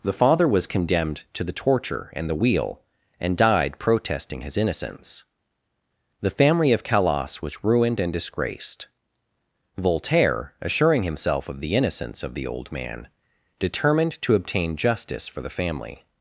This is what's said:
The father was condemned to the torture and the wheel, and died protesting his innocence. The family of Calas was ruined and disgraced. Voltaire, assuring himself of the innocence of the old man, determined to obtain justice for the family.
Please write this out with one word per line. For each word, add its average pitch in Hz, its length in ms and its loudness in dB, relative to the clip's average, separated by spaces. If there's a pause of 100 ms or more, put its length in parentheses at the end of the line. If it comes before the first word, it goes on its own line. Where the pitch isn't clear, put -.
The 98 100 -2
father 165 340 4
was 98 180 4
condemned 82 680 0
to - 100 -6
the 85 100 -4
torture - 600 -2
and 80 140 -4
the 80 140 -2
wheel, 82 420 0 (380)
and 90 180 0
died 87 420 4
protesting 71 640 -2
his 71 140 -6
innocence. - 680 -4 (960)
The 98 100 0
family 147 420 4
of 107 120 0
Calas 80 560 0
was - 240 -10
ruined 117 340 2
and 90 140 0
disgraced. - 760 -6 (920)
Voltaire, 87 840 0
assuring 151 420 2
himself 78 460 -2
of 69 120 -10
the 78 140 -2
innocence 95 480 -2
of 64 120 -8
the 67 120 -6
old 62 240 -6
man, 60 360 -8 (520)
determined 160 640 0
to 113 140 4
obtain 85 420 -2
justice - 500 -2
for - 140 -8
the 65 100 -8
family. 76 540 -6 (160)